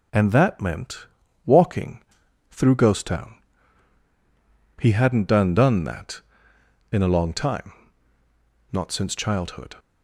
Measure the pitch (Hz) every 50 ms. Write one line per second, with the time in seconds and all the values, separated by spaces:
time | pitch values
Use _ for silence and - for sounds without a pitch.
0 | _ _ - 107 104 101 104 131 175 - - - 101 90 78 - - - - -
1 | - _ _ _ _ _ _ _ _ - 127 170 175 - - - - 76 - -
2 | _ _ _ _ _ _ _ _ _ _ - - - 131 131 127 123 110 98 -
3 | - - 90 - - - - _ _ _ _ _ _ _ _ _ _ _ _ _
4 | _ _ _ _ _ _ _ _ _ _ _ _ _ _ _ - - 120 104 110
5 | 131 127 123 113 98 - 110 104 98 90 87 104 131 135 117 92 80 60 57 -
6 | - - - - _ _ _ _ _ _ _ _ _ _ _ _ _ _ - 101
7 | 95 90 90 85 85 82 78 - - 143 120 - - - - _ _ _ _ _
8 | _ _ _ _ _ _ _ _ _ _ _ _ _ _ - 95 87 - - -
9 | 98 92 - - - 110 104 95 87 - - - 64 - - - _ _ _ _